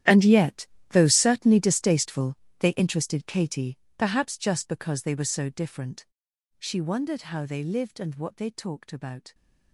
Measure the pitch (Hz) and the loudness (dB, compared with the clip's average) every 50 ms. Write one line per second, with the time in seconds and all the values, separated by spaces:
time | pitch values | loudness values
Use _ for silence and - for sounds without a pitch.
0 | _ - 196 202 190 208 220 220 170 139 - - - _ - - - _ - 185 | _ 6 6 8 8 8 6 6 6 2 -2 -10 -20 _ -20 -20 -20 _ 4 4
1 | 165 147 - - - 233 247 - - 233 220 208 - 202 175 - - 202 170 147 | 6 6 4 4 4 2 2 4 4 6 6 6 4 2 0 2 2 2 2 2
2 | - - - 135 131 127 139 _ - - _ _ - 175 - - 185 170 - 165 | 0 -4 -4 -4 -4 -4 -6 _ -18 -20 _ _ 0 0 2 2 -2 0 0 -4
3 | 143 - - 143 - - - 190 170 151 - 139 131 127 131 _ _ _ _ - | -4 -2 -4 -6 -6 -4 -2 -2 -2 -2 -2 -6 -6 -6 -8 _ _ _ _ -4
4 | 226 196 196 262 285 - - - - 208 180 - - - 165 - - 160 147 127 | -4 -2 0 -2 -4 -4 -8 -6 -4 -2 -2 -2 -4 -8 -10 -8 -6 -6 -6 -4
5 | - 156 147 135 147 - - - 143 139 135 - 170 156 - - 131 127 - - | -4 -4 -4 -4 -4 -4 -4 -4 -6 -6 -6 -8 -8 -8 -8 -10 -10 -10 -10 -14
6 | - _ _ _ _ _ _ _ _ _ _ _ - - - 185 160 156 190 247 | -18 _ _ _ _ _ _ _ _ _ _ _ -12 -6 -6 -4 -4 -4 -4 -4
7 | 285 302 320 254 - 160 165 156 147 139 143 143 147 160 190 240 254 220 _ - | -4 -6 -6 -8 -8 -8 -8 -8 -6 -6 -6 -6 -6 -4 -4 -4 -6 -6 _ -10
8 | 196 160 139 139 156 - _ _ 214 226 _ - - 196 151 - - - 156 135 | -10 -8 -8 -8 -10 -10 _ _ -10 -8 _ -10 -10 -10 -10 -10 -12 -14 -14 -12
9 | - 131 127 127 _ - _ _ _ _ _ _ _ _ | -12 -12 -12 -14 _ -20 _ _ _ _ _ _ _ _